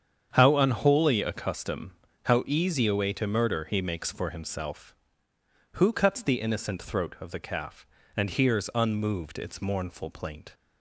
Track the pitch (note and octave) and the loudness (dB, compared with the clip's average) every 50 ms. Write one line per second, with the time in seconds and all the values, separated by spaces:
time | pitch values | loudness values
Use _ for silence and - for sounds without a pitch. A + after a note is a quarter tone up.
0 | _ _ _ _ _ _ - - B2+ C#3 D3+ C#3+ C3+ C3+ A#2 - - C#3+ C#3+ D3+ | _ _ _ _ _ _ 6 6 8 8 8 6 4 2 2 2 4 4 4 6
1 | E3 D#3 B2 G#2 E2 - - - - F#2+ F2 - - - D#2 - - G2 - _ | 4 4 4 2 0 -2 -4 -4 -4 -4 -4 -4 -4 -4 -4 -4 -6 -12 -14 _
2 | _ _ _ _ _ - A#2+ A#2+ - G2+ C#3+ D#3 F3 F#3 E3 C3+ A#2 G#2+ G2+ G2+ | _ _ _ _ _ 4 4 4 4 0 0 0 0 0 0 2 2 2 2 2
3 | G2+ G2 G2 - A2 G2+ G#2 A2+ A#2 A2+ F#2+ D#2+ D#2 - A2 F#2+ F#2 F2+ E2+ E2 | 0 -2 -2 -2 -2 0 0 0 0 0 0 -2 -2 -2 -2 -2 0 -2 -4 -4
4 | - - - - F#2 E2 D#2 E2 D#2+ - - D#2 D2+ D2+ D2 - - - _ _ | -6 -10 -4 -4 -4 -4 -4 -8 -10 -8 -8 -6 -6 -6 -8 -10 -16 -20 _ _
5 | _ _ _ _ _ _ _ _ _ _ _ _ _ _ - - F3+ G#3+ A3+ - | _ _ _ _ _ _ _ _ _ _ _ _ _ _ 0 2 2 2 4 2
6 | - G3 - - - - B2+ A#2 A2 A2 A2 G#2 - - G2 F2 - - - G2+ | 2 2 2 0 0 0 0 0 0 -2 -2 -2 -2 -6 -6 -6 -8 -4 -2 -2
7 | F2 D#2 - - F#2 E2+ - F2+ - - F#2+ D#2+ D2 - - - - _ _ _ | -2 -2 -6 -12 -12 -10 -10 -10 -8 -6 -6 -6 -6 -8 -14 -20 -20 _ _ _
8 | _ _ _ - G2+ G2+ - - C3 B2+ A#2 G#2 - - - A#2 A#2 A2+ G#2+ G#2 | _ _ _ -2 -2 -2 0 2 2 4 2 0 -2 -2 0 0 0 2 0 0
9 | G#2+ G#2+ G#2 F2+ D#2+ - - - - - - - G2+ G2 G2+ F#2+ F2+ F2 - - | 0 -2 -2 -2 -6 -8 -8 -8 -8 -8 -8 -6 -4 -2 -2 -2 -4 -6 -8 -10
10 | - D#2 _ - - D#2+ D2+ D2+ - - - _ _ _ _ _ | -10 -10 _ -8 -10 -10 -10 -12 -16 -20 -20 _ _ _ _ _